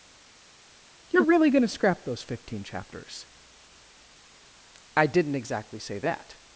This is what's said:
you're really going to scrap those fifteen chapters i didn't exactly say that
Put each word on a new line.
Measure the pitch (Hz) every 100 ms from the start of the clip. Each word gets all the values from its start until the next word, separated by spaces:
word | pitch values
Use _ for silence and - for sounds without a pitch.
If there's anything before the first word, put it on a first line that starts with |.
| - - - - - - - - - - -
you're | 359
really | 320 339 311
going | 269
to | 240
scrap | - 208 175
those | - 117
fifteen | - 123 - 107
chapters | 98 92 95 90 85 - - - - - - - - - - - - - - - - - -
i | - 156
didn't | 180 147
exactly | 139 117 113 - 107
say | - 101
that | 143 - - - -